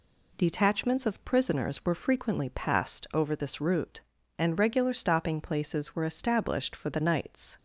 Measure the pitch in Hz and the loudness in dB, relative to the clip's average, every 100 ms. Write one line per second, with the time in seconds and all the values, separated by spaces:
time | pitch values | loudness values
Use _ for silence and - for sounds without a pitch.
0 | _ _ _ - 170 - 202 208 247 262 | _ _ _ 0 0 4 2 2 0 0
1 | 226 - - 254 254 143 104 139 175 175 | 0 -4 0 2 4 0 0 0 -2 0
2 | - 262 - 147 135 - - 101 - - | 0 0 0 -2 -2 -4 2 2 2 -8
3 | - 151 151 151 139 - 156 180 - - | -2 0 0 -2 -4 -2 0 0 -2 -10
4 | _ _ _ - 165 165 220 254 254 247 | _ _ _ -2 0 2 2 2 0 0
5 | - 165 175 156 - 151 151 156 147 - | 2 2 0 -4 -2 -2 0 -4 -4 -2
6 | 160 - 233 233 - 71 - - 151 151 | -2 -2 0 0 0 -2 -4 -6 -4 0
7 | 160 160 - - - - | 2 0 -2 -14 -18 -16